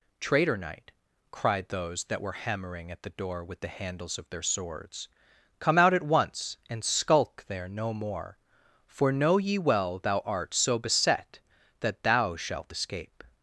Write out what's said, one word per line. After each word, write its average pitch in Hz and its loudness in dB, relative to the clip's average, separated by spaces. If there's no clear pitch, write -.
'Traitor 143 2
knight,' 85 -12
cried 98 0
those 87 -4
that 101 -4
were 98 -4
hammering 90 -6
at 87 -12
the 104 -8
door 90 -6
with 87 -12
the - -8
handles 90 -8
of 85 -14
their 85 -8
swords, - -6
'come 160 4
out 180 8
at 180 2
once 147 0
and 113 -6
skulk - 2
there 92 -6
no 110 -4
more, 98 -6
for 135 2
know 147 4
ye 202 0
well 98 2
thou 101 0
art 92 -2
so 120 2
beset - 0
that 107 -4
thou 113 4
shalt - -8
escape.' - -10